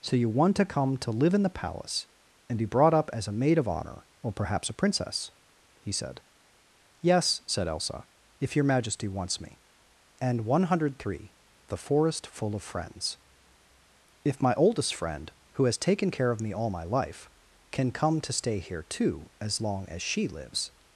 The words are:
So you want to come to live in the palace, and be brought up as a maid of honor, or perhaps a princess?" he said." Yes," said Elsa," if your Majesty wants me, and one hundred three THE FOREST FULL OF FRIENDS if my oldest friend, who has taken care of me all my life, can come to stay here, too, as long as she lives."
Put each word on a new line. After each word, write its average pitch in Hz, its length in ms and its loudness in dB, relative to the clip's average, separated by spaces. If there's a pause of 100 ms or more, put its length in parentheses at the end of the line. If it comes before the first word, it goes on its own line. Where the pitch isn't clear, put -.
So - 140 -2
you 120 140 2
want 156 280 4
to 202 80 4
come 135 320 0
to - 140 -4
live 151 240 4
in 208 80 4
the - 160 -2
palace, - 480 -6 (420)
and 117 80 -2
be 110 80 0
brought 143 300 6
up 151 180 2
as 107 140 -4
a 104 100 -4
maid 151 220 4
of 120 80 0
honor, 80 400 -4 (160)
or 110 80 -2
perhaps 101 360 -2
a - 120 -6
princess?" - 500 -2 (500)
he 104 120 -8
said." - 300 -6 (800)
Yes," 175 440 4
said - 220 -2
Elsa," - 400 -6 (320)
if - 160 -4
your 143 100 4
Majesty 127 420 2
wants 95 320 -4
me, - 200 -14 (600)
and 123 220 0
one 131 220 2
hundred 156 340 2
three 98 360 -6 (340)
THE 98 100 -4
FOREST 156 480 2
FULL 104 300 -6
OF 101 80 -6
FRIENDS - 560 -8 (1040)
if - 160 0
my 127 140 4
oldest 175 400 2
friend, 78 360 -6 (220)
who 135 120 2
has 120 120 2
taken 196 320 2
care 123 220 0
of 110 100 -2
me 110 100 -4
all 107 200 -2
my 85 120 -6
life, 101 460 -4 (400)
can 131 220 0
come 156 300 2
to - 120 -6
stay 113 260 -2
here, 78 240 -8
too, 92 560 -2
as 110 220 -4
long 101 260 -4
as 85 140 -10
she - 260 -2
lives." - 440 -8 (240)